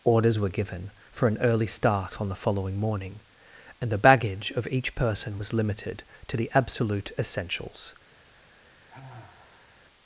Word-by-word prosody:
Orders 115 Hz, -1 st, +5 dB
were 100 Hz, -2 st, 0 dB
given 95 Hz, 0 st, -6 dB, 0.2 s
for 125 Hz, -, +2 dB
an 110 Hz, -1 st, 0 dB
early 115 Hz, -2 st, +2 dB
start 95 Hz, 0 st, +2 dB
on 105 Hz, -, -3 dB
the 95 Hz, -, -5 dB
following 100 Hz, -2 st, -2 dB
morning, 105 Hz, -1 st, -4 dB, 0.6 s
and 120 Hz, -2 st, -4 dB
the 105 Hz, -, 0 dB
baggage 105 Hz, -5 st, +6 dB
of 125 Hz, -, -3 dB
each 130 Hz, -1 st, -2 dB
person 110 Hz, -4 st, -1 dB
was 105 Hz, +3 st, -7 dB
limited 110 Hz, -3 st, -3 dB, 0.2 s
to -, -, -4 dB
the 115 Hz, -, -2 dB
absolute 115 Hz, -6 st, +1 dB
essentials. -, -, -2 dB
105 Hz, 135 wpm, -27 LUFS, 100-115 Hz, 0.6 s, baggage